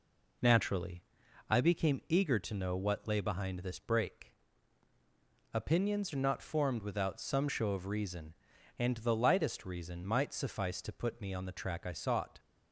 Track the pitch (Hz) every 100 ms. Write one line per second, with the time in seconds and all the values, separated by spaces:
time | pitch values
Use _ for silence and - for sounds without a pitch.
0 | _ _ _ _ 120 117 - 95 87 87
1 | _ _ _ - - 113 147 170 160 139
2 | _ 175 170 113 - 101 92 92 101 104
3 | - 107 95 92 95 92 92 - - 117
4 | 95 _ - _ _ _ _ _ _ _
5 | _ _ _ _ _ 117 - 170 202 208
6 | 196 139 135 127 - 156 139 120 101 98
7 | 98 - - 139 143 - 107 98 92 107
8 | 101 87 78 - _ - - - 123 113
9 | 117 113 123 185 143 - 95 87 85 87
10 | 95 117 147 - 139 - 92 - - -
11 | 120 - 98 92 95 - 95 85 90 85
12 | - 117 - - _ _ _